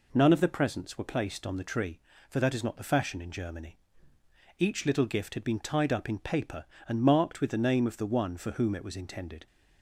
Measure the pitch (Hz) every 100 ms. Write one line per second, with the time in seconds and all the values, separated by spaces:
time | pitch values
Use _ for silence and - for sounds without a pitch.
0 | _ 123 143 165 175 - 135 - 90 -
1 | 101 123 101 - 98 95 90 123 95 80
2 | _ - - 135 127 120 113 - 107 143
3 | - 90 87 92 85 82 82 - _ -
4 | - _ _ _ - _ 190 - 143 139
5 | 120 107 - 127 117 110 - 151 147 117
6 | - 104 - 160 - 82 - - - 117
7 | 131 147 165 - 127 110 123 127 117 -
8 | 104 120 98 87 110 98 113 98 101 92
9 | 90 - 87 80 - _ _ _